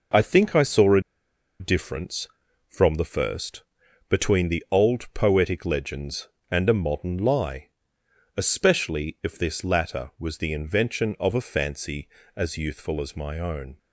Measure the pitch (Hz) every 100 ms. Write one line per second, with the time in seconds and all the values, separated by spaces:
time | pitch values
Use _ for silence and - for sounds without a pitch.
0 | _ 107 - 180 208 160 139 - 98 98
1 | - _ _ _ _ _ 92 90 - 67
2 | 90 - - _ _ _ _ - 87 78
3 | 82 - 58 - - - _ _ _ _
4 | _ 98 - 95 87 82 - 95 110 123
5 | - - 107 95 87 90 82 73 67 71
6 | 71 - - _ _ 87 92 110 78 73
7 | 90 90 113 143 78 67 - _ _ _
8 | _ _ _ - - - 190 170 - 78
9 | 76 - - - 85 - 92 87 78 64
10 | 64 _ 80 - 80 76 78 101 120 -
11 | 110 - 95 117 - - 71 73 - 73
12 | - _ _ - 87 - 76 - - 76
13 | 69 - 73 78 87 76 67 67 _